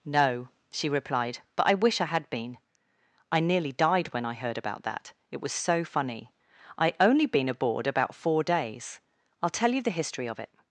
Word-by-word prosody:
"No," 135 -4 +2 0.2
she 155 - -2
replied, 125 -4 -1 0.2
"but - - +2
I 200 - +8
wish 225 +3 +3
I 180 - +2
had 165 -2 -2
been. 120 +1 -6 0.7
I 165 - +4
nearly 165 -3 +1
died 160 +5 +2
when 120 -1 -3
I 115 - -3
heard 120 -1 -5
about - - -6
that; - - -7 0.2
it - - -8
was - - -4
so 170 -1 +1
funny. 125 -7 -4 0.5
I 165 +1 +3
only 260 +11 +7
been 135 - +1
aboard 125 0 -1
about 135 -2 +1
four 155 -1 +1
days. 155 -10 -2 0.4
I'll 175 - +2
tell 235 +7 +2
you 265 +2 0
the 235 - 0
history 150 -7 -4
of 115 - -8
it. - - -11
155 Hz, 195 wpm, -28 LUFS, 125-175 Hz, 0.7 s, I